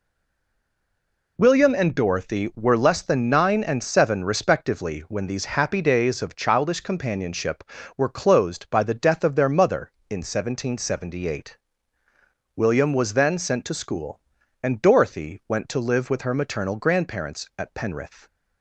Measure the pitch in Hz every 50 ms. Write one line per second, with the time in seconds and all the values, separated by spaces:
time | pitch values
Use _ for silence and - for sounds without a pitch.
0 | _ _ _ _ _ _ _ _ _ _ _ _ _ _ _ _ _ _ _ _
1 | _ _ _ _ _ _ _ - 190 247 269 269 294 277 254 190 185 165 117 -
2 | 117 98 92 92 - - 110 101 101 110 - 113 107 120 120 113 120 151 180 -
3 | - - 156 127 120 120 135 147 175 190 208 214 214 - 143 123 - - - 185
4 | 151 110 107 98 90 95 107 - - - 165 - _ - 107 - 92 82 76 82
5 | 87 _ 107 101 98 90 98 98 - - - 143 147 - - 196 160 151 131 117
6 | 117 127 117 - 110 85 - - - 113 110 127 147 160 175 - - - 190 175
7 | 139 120 104 95 92 87 87 - - 85 78 _ - _ - - - - - -
8 | 135 127 _ - - 196 190 131 98 87 90 - - _ - 110 107 107 117 117
9 | - 160 160 - - 160 139 147 143 135 143 170 190 - 92 73 - _ _ _
10 | _ _ 107 92 85 - - 107 98 120 127 - - 127 123 113 - - 95 82
11 | - 87 82 90 90 85 76 71 - - - _ _ _ _ _ _ _ _ _
12 | _ _ _ _ _ _ _ _ _ _ _ - 110 113 120 127 143 151 143 127
13 | 123 104 104 131 139 151 180 175 - - 127 123 - - 160 - - - 110 85
14 | 76 71 - _ _ _ _ _ _ _ _ _ - 131 127 107 - 185 247 262
15 | 123 - - 87 78 78 78 - _ _ 110 110 - - - 139 117 120 123 127
16 | 127 - 139 127 - 127 123 143 143 - - 113 98 95 104 110 - 156 175 185
17 | 170 - - 98 78 73 76 - - _ _ - 80 _ _ - 120 104 80 73
18 | 76 - _ - - _ _ _ _ _ _ _